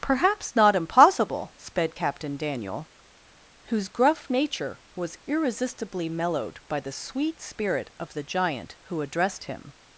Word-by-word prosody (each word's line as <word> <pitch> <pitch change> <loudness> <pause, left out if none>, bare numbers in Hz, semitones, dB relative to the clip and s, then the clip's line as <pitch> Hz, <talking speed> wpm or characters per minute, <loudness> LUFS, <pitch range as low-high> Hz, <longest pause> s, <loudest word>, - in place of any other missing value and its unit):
"Perhaps 370 +7 +2
not 210 -3 +8
impossible," 255 - +6
sped 165 -3 -3
Captain 140 0 -4
Daniel, 140 -2 -5 0.8
whose 210 -5 -2
gruff 280 +6 +3
nature 270 +3 -1 0.2
was 175 -2 -6
irresistibly 245 - -2
mellowed 165 -1 -3
by 150 - -1
the 135 -1 -8
sweet 300 - -4
spirit 210 -4 -3
of 170 - -9
the 150 - -6
giant 165 -4 -2
who 165 -4 -5
addressed 170 +7 -1
him. - - -11
185 Hz, 130 wpm, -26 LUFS, 155-255 Hz, 0.8 s, not